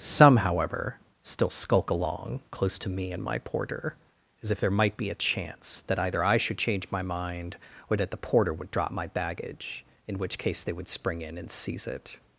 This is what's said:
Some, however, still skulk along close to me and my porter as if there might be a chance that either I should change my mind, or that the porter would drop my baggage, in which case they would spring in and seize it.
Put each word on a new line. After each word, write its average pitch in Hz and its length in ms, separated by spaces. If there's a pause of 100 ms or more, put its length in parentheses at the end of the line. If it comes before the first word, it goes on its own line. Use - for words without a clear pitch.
Some, 143 340
however, 87 580 (260)
still - 300
skulk - 400
along 87 480 (100)
close - 300
to - 100
me 92 220
and 92 100
my 110 160
porter - 600 (440)
as 107 80
if 104 100
there 101 120
might 104 260
be 101 140
a - 40
chance - 680
that 92 140
either 90 240
I 104 140
should 117 200
change 101 320
my 92 140
mind, 87 540 (300)
or 107 100
that 92 120
the - 80
porter 104 340
would 80 200
drop 85 200
my 85 180
baggage, - 760 (240)
in 98 100
which 92 200
case - 260
they - 80
would 87 160
spring 85 320
in 80 160
and 85 140
seize - 360
it. - 320 (200)